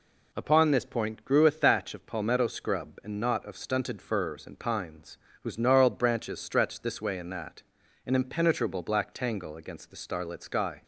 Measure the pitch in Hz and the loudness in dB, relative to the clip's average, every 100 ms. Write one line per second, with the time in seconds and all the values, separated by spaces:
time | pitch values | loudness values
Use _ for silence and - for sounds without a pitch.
0 | _ _ _ - - 151 160 135 - 120 | _ _ _ -10 2 4 6 2 2 -4
1 | 110 110 - 143 156 - 135 113 - 101 | -4 -6 2 6 6 6 2 4 -2 -14
2 | - 113 107 123 - - - 92 78 78 | -6 -2 0 2 0 -2 -2 -2 -4 -12
3 | 104 104 120 117 104 - - 131 127 107 | -8 -4 -2 -2 -4 -14 -2 -2 -2 -8
4 | - 107 87 76 - - 120 110 85 78 | -2 -2 -2 -6 -14 -6 -2 -2 -4 -12
5 | - - _ - 120 104 120 135 127 104 | -20 -20 _ -8 -8 0 4 6 6 4
6 | 120 113 - 90 - 127 110 - 120 - | 0 0 -4 -10 -2 0 0 -2 -6 -4
7 | 107 92 87 90 80 - _ _ _ _ | -4 -4 -6 -8 -8 -14 _ _ _ _
8 | - 131 127 - 170 - 110 90 87 107 | 0 0 0 0 0 2 -2 -2 0 0
9 | - - 123 104 82 78 82 82 - - | 0 -4 -4 -4 -6 -10 -10 -12 -14 -16
10 | - 90 87 85 - 117 95 76 | -6 -4 -4 -8 -4 -2 -2 -4